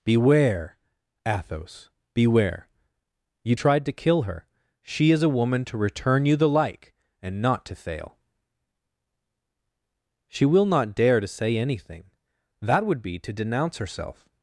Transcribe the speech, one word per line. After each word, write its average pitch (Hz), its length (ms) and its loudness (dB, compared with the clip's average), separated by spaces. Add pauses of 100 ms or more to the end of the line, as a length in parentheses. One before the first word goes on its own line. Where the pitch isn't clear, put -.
"Beware, 117 760 2 (480)
Athos, 87 600 -8 (260)
beware. 113 540 2 (760)
You 117 120 0
tried 143 320 0
to 143 80 -6
kill 165 300 0
her; 87 240 -10 (340)
she - 300 2
is 156 120 4
a 165 60 2
woman 127 360 0
to - 120 -10
return 131 480 0
you 147 120 4
the 151 100 2
like, 143 460 -2 (280)
and 95 200 -6
not 123 240 0
to 95 100 -12
fail." - 420 -12 (2000)
"She - 160 0
will 180 200 4
not 135 300 0
dare 117 240 4
to 98 80 -2
say 113 300 -4
anything; 113 480 -6 (560)
that 139 240 0
would 147 180 -4
be 90 160 -8
to - 140 -12
denounce 117 460 -4
herself." - 500 -12 (140)